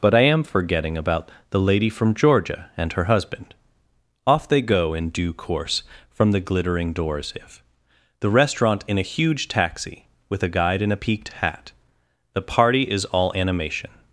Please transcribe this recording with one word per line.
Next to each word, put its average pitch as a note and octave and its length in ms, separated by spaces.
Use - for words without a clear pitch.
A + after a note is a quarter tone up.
But G#2 140
I A#2 60
am D3 220
forgetting E2 540
about D#2+ 320
the G2+ 80
Lady G2 300
from A2 260
Georgia C3 600
and E2 180
her F2+ 100
husband. F#2+ 500
Off D3 220
they C#3+ 140
go F#2 320
in E2 160
due E2+ 220
course - 520
from G#2+ 220
the G2+ 80
glittering F2 520
doors D#2 440
if - 280
the A2 100
restaurant A2+ 580
in G2+ 100
a F#2+ 100
huge D#3+ 400
taxi - 600
with G2 140
a F#2 60
guide F2+ 320
in G#2 100
a G2+ 60
peaked G#2+ 400
hat. - 360
The - 80
party B2 420
is G2+ 220
all F#2 300
animation. F#2 560